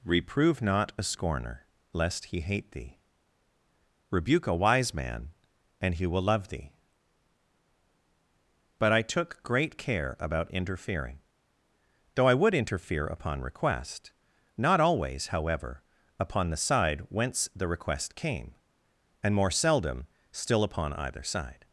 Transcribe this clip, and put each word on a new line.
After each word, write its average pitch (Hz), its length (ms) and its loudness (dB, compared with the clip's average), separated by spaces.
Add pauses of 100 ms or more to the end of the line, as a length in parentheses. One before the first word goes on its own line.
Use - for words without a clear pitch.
"Reprove 127 580 2
not 101 340 2
a 101 60 -4
scorner, 65 640 -4 (260)
lest 85 400 -2
he 90 60 -2
hate 101 320 -4
thee; 60 280 -14 (1080)
rebuke 107 380 2
a 90 80 2
wise 117 400 4
man, 64 360 -6 (480)
and 92 140 2
he 87 140 0
will 90 160 2
love 101 240 2
thee." 67 260 -12 (2000)
But 107 120 4
I 110 120 4
took - 400 -4
great 131 340 0
care 78 420 -2
about 80 360 -2
INTERFERING; 90 680 -6 (920)
though 131 140 6
I 123 60 8
would 190 200 4
interfere 90 520 -2
upon 71 360 -6
request, - 720 -6 (440)
not 160 240 4
always, 92 480 2
however, 78 560 -4 (360)
upon 90 300 0
the 78 60 -2
side 80 520 2
whence 123 440 -2
the 95 140 -4
request 82 480 -4
came, 107 400 -6 (680)
and 104 140 2
more 98 160 4
seldom 80 560 0 (240)
still 110 320 0
upon 80 300 -2
either 69 320 -8
side. 65 480 -8